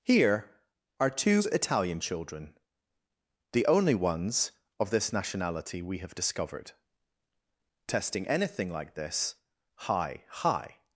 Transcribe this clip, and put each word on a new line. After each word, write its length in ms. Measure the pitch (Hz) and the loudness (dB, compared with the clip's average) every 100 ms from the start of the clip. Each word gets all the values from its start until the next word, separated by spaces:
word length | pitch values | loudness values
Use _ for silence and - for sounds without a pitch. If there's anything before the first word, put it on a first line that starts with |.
Here 460 | - 240 113 104 - _ _ _ _ _ | 6 6 6 4 -2 _ _ _ _ _
are 120 | 135 | 0
two 320 | 135 208 208 202 | 2 4 4 4
Italian 480 | - - 123 90 82 | 0 2 2 2 -2
children, 580 | - 85 82 78 78 _ _ _ _ _ _ _ _ _ _ | -4 -6 -6 -10 -12 _ _ _ _ _ _ _ _ _ _
the 140 | 120 - | 2 4
only 260 | 180 180 | 4 4
ones 580 | 107 87 82 92 123 - _ _ _ | 4 2 0 -2 -2 -4 _ _ _
of 100 | 101 | 0
this 240 | 110 - | 0 0
nationality 720 | 107 - 101 87 82 - 90 | -4 -4 -4 -4 -4 -6 -8
we 160 | 87 92 | -6 -6
have 160 | 90 | -8
discovered 560 | - - - 80 - - _ _ _ _ _ _ _ _ _ _ _ | -4 -4 -2 -6 -6 -14 _ _ _ _ _ _ _ _ _ _ _
testing 420 | - 113 - 98 95 | -4 -2 -2 -6 -2
anything 420 | 156 202 - 92 | -2 -2 -4 -6
like 260 | 82 73 | -6 -8
this 400 | 76 76 - - - _ _ _ | -8 -6 -4 -4 -8 _ _ _
high 480 | _ - 98 78 - _ | _ -2 -2 -2 -8 _
high. 540 | - 170 98 - - _ | -2 0 0 -6 -20 _